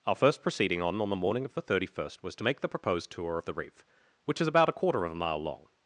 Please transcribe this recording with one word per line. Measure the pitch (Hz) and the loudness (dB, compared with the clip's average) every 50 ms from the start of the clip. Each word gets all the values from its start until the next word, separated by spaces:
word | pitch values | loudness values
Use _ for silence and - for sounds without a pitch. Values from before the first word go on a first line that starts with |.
| _ | _
Our | 110 98 | 0 2
first | - 123 143 151 - | 4 4 4 4 2
proceeding | - 180 - - 104 92 87 87 | -4 -4 0 0 0 2 2 0
on | 87 87 90 107 | 0 0 0 0
on | 107 101 | -2 -2
the | 101 | 0
morning | 95 90 95 101 127 135 | 0 0 0 0 0 -4
of | 127 _ | -4 _
the | 165 | -10
thirty | - - 101 92 92 - _ | -2 0 0 0 0 -2 _
first | - 76 73 - - - | -8 -8 -8 -10 -10 -12
was | 92 - | -12 -8
to | - | -2
make | 104 120 143 - | -2 -2 0 0
the | - 170 | -4 -6
proposed | - 165 - 107 90 87 - - | -6 -4 -2 0 -2 -2 -2 -8
tour | - - 87 85 85 | -10 -8 -6 -4 -4
of | 82 - | -4 -6
the | - 80 | -6 -8
reef, | 78 76 - _ - _ _ _ _ _ _ _ _ _ | -8 -10 -10 _ -20 _ _ _ _ _ _ _ _ _
which | - 147 - | -6 -2 0
is | 175 | -2
about | 156 147 165 160 - | 4 6 6 6 4
a | |
quarter | - - - 185 143 110 87 | 2 0 0 0 2 0 -2
of | 82 | -2
a | 82 85 | -2 -2
mile | 85 82 78 76 | -2 -2 -2 -2
long. | 78 78 67 71 73 _ _ _ _ | -4 -6 -6 -8 -16 _ _ _ _